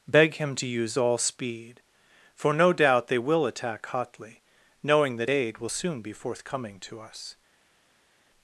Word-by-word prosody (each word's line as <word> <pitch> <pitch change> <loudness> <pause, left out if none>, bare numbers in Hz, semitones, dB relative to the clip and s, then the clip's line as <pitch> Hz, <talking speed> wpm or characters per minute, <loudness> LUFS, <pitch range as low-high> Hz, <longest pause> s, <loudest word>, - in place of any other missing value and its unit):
Beg 155 +1 +7
him 150 -4 -4
to 130 +1 -3
use 115 -2 -3
all 120 0 +2
speed, 115 -1 -4 0.5
for 150 - +1
no 175 +4 +6
doubt 135 -8 +4
they 125 - +1
will 155 +7 +1
attack - - -6
hotly, - - -8 0.4
knowing 145 -4 +3
that 115 +3 -1
aid 135 -6 0
will 115 -1 -7
soon 165 -8 -4
be 105 0 -11
forthcoming 115 -3 -9
to 110 0 -14
us." 110 - -14
125 Hz, 155 wpm, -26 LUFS, 115-150 Hz, 0.5 s, Beg